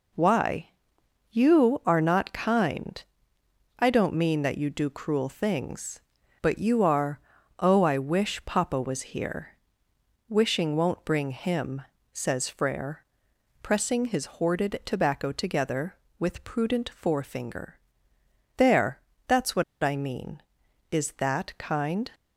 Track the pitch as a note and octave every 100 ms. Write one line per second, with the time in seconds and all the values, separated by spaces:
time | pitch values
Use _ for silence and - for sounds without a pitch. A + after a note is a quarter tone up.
0 | _ - F3 A3 - - - _ _ _
1 | _ _ _ A3+ C4+ E4 A#3 C#4+ - E3
2 | D#3+ F#3 - - - A#3 E3+ - - -
3 | - _ _ _ _ _ _ - B3 A#3+
4 | F3+ D#3+ E3 D#3 C#3 - D3 C#3+ D3 -
5 | - C#3+ C3 - G#3+ D#3+ - - - -
6 | _ _ _ _ D#3+ - G#3 A#3 F3+ C#3+
7 | C#3+ D3 _ _ _ - F3+ G3 E3+ C#3
8 | C3+ F3 G#3 - - F#3+ E3+ C3+ C3 C3
9 | - - - - - _ _ _ _ _
10 | _ _ _ G#3+ A3+ - D#3+ D3+ E3+ -
11 | - D#3 C#3 C3 F3+ E3+ - C3+ - _
12 | _ - - C3 - - C#3 C3+ C3+ D3+
13 | _ _ _ _ _ _ - G#3 - A#3+
14 | A#3+ D#3+ - - E3+ F3 G3+ - - F#3+
15 | D#3 C#3 C#3 C#3 F#3+ D#3 C3 B2+ E3 _
16 | _ _ F3 - - - A3+ A#3+ A#3+ -
17 | F3 D3 C#3 C3+ A#2 - - _ _ _
18 | _ _ _ _ _ - C4 E3+ A2 -
19 | _ _ - B3+ - - E3+ _ C#3+ C#3
20 | C#3 B2 - D3+ _ _ _ _ _ D#3+
21 | C#3+ - C3+ C#3 - - - D3+ D3 F#3
22 | B3 _ _